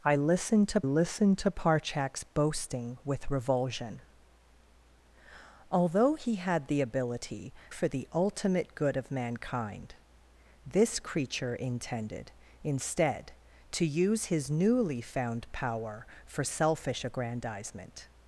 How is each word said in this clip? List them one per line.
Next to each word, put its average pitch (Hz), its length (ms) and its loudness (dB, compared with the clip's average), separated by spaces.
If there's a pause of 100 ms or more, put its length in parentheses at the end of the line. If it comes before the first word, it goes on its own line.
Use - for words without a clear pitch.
I 147 120 6
listened 180 540 4
to 208 120 2
listened 170 580 4
to 196 120 2
Parchak's 151 720 0
boasting 127 800 -2
with - 260 -2
revulsion. 127 720 0 (1700)
Although 180 460 6
he 240 200 -2
had 175 320 0
the 143 140 2
ability 120 720 -4 (180)
for - 160 -2
the 139 260 -4
ultimate 185 640 0
good 139 200 0
of 131 140 -4
mankind, 117 840 -6 (680)
this 190 340 2
creature 127 560 -4
intended, 120 760 -6 (300)
instead, 139 680 -2 (400)
to 175 140 0
use 185 400 2
his 147 260 0
newly 180 500 2
found 117 500 -4
power 113 540 -6 (200)
for - 180 -4
selfish 156 600 0
aggrandizement. 117 1040 -6 (200)